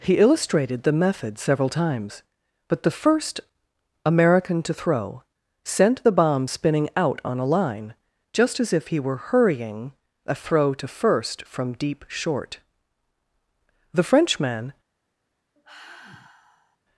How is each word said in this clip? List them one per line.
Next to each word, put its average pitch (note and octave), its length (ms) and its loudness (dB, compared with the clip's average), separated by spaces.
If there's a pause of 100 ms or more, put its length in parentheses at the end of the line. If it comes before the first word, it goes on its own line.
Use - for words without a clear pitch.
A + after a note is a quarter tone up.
He F#3 160 2
illustrated D#3+ 640 2
the D3+ 100 2
method D#3 460 -2
several C3+ 320 0
times, C3 540 -4 (440)
but - 140 -2
the - 80 2
first - 500 0 (640)
American E3+ 600 4
to E3 100 -6
throw B2 480 -4 (420)
sent A3+ 400 2
the A3+ 100 4
bomb D3+ 340 2
spinning D3+ 500 0
out D#3+ 300 0
on B2+ 140 -4
a B2+ 60 -2
line B2+ 500 -2 (360)
just - 280 0
as A#3 140 -2
if D#3+ 160 -2
he D#3+ 100 -2
were C3 320 -6
hurrying B2+ 640 0 (340)
a C#3 80 -4
throw C#3+ 400 0
to C#3 120 -10
first - 580 -2
from B2+ 280 -8
deep C#3+ 340 -6
short. - 520 -8 (1300)
The E3+ 120 0
Frenchman C#3 760 0 (2250)